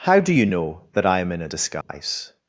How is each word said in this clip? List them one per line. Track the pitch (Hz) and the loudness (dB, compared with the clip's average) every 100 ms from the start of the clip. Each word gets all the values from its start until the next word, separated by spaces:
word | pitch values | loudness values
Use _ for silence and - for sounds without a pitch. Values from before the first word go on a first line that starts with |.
"How | - 196 | 6 4
do | 180 | 4
you | 160 | 2
know | 104 90 80 80 _ | 4 2 -4 -8 _
that | 104 95 | 0 2
I | 92 | 0
am | 90 | -2
in | 85 | -6
a | 80 | -8
disguise?" | 82 - 76 - 73 - - - _ | -8 -6 -8 -12 -12 -10 -10 -12 _